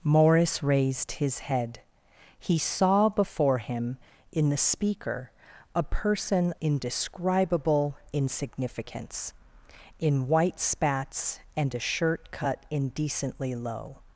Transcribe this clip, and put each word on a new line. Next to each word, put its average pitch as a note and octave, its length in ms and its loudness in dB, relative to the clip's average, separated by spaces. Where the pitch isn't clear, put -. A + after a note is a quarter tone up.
Morris D#3+ 600 4
raised C3+ 500 2
his C#3 260 -2
head. A#2+ 400 -4
He E3+ 180 0
saw G3 520 4
before D3 500 2
him, A#2+ 380 -4
in D3+ 180 2
the C#3+ 80 2
speaker, B2+ 720 -2
a E3+ 80 2
person F#3 760 0
indescribable D#3 1400 0
insignificance, - 1200 -4
in C#3 260 2
white D#3+ 320 2
spats - 800 -2
and C#3+ 180 0
a D#3+ 40 -6
shirt - 520 -2
cut - 280 -4
indecently C#3 840 -4
low. A#2+ 420 -8